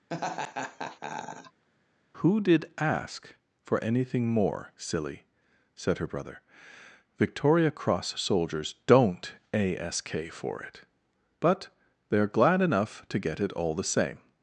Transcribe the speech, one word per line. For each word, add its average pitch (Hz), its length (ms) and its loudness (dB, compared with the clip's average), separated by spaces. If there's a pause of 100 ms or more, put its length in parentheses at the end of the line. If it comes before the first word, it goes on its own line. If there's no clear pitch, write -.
(2250)
"Who 202 200 4
did 175 380 2
ask - 580 -4 (260)
for - 220 -2
anything 123 460 0
more, 107 480 0
silly?" 76 480 -6 (500)
said 90 220 -2
her 80 100 -4
brother; 67 320 -10 (800)
"Victoria 151 520 2
Cross - 520 -2
soldiers 80 540 -2 (100)
don't 113 480 6 (180)
A 98 240 0
S 85 240 -6
K 82 300 -6
for 57 320 -8
it; - 240 -18 (560)
but 185 260 2 (420)
they're 104 180 2
glad 160 340 4
enough 110 460 0
to 117 100 -2
get 82 220 -2
it 98 140 0
all 82 200 -2
the 92 80 -2
same. - 380 -2 (240)